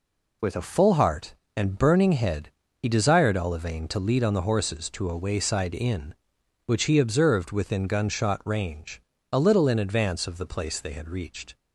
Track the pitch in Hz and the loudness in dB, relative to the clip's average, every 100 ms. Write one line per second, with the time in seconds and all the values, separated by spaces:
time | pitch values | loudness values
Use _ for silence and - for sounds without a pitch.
0 | _ _ _ _ 101 92 - - 202 160 | _ _ _ _ -4 -4 -4 4 4 6
1 | 98 78 - - _ - 98 95 135 180 | 4 2 -12 -20 _ -4 -4 2 4 4
2 | 190 143 110 78 - _ _ _ 120 113 | 4 2 0 -4 -8 _ _ _ 0 2
3 | 107 175 131 95 87 85 82 80 80 107 | 4 4 4 2 -2 -4 -6 -6 -6 -4
4 | 95 127 113 101 87 110 - 78 80 - | 0 0 2 0 0 -2 -2 -8 -12 -6
5 | 92 85 98 101 - 104 90 87 123 98 | -6 -4 -4 -2 -2 -2 -2 -4 -4 -4
6 | 73 - _ _ _ _ - 117 - 151 | -8 -16 _ _ _ _ -4 -2 4 4
7 | 120 110 160 104 87 104 95 98 95 104 | 4 2 4 2 0 -4 -2 -2 0 0
8 | 107 - 107 98 - 107 92 78 - - | -2 -2 -2 -2 -4 -4 -4 -10 -16 -18
9 | _ _ _ 131 175 208 143 113 98 113 | _ _ _ 2 4 4 4 2 0 0
10 | 104 82 - 87 92 - 78 - 78 73 | 0 -2 -6 -8 -8 -6 -6 -8 -10 -10
11 | 80 92 78 - - - _ | -8 -8 -8 -12 -18 -20 _